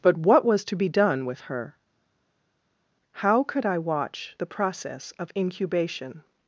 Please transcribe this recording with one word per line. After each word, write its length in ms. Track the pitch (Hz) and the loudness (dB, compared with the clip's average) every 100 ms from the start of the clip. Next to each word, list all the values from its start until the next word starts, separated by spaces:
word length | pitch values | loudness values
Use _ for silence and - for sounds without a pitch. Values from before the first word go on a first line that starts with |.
But 160 | 180 170 | 4 4
what 260 | 165 285 | 6 6
was 220 | 233 208 | 6 0
to 100 | - | 0
be 140 | 180 190 | -2 0
done 360 | 202 202 135 | 2 2 0
with 160 | 127 131 | -4 -8
her? 340 | - 127 117 _ _ _ _ _ _ _ _ _ _ _ _ _ _ | -8 -8 -8 _ _ _ _ _ _ _ _ _ _ _ _ _ _
How 320 | - 202 226 | 0 4 4
could 220 | 277 285 220 | 2 -2 -2
I 120 | 175 | -2
watch 580 | 165 151 131 - - - | -2 -2 -4 -8 -16 -10
the 80 | |
process 680 | 165 - 190 185 - 131 - - | -10 -2 -4 -2 -10 -12 -14 -12
of 140 | 170 | -8
incubation? 880 | 196 185 - 185 175 165 - 131 151 _ _ | -2 -2 -2 -2 0 -2 -6 -12 -14 _ _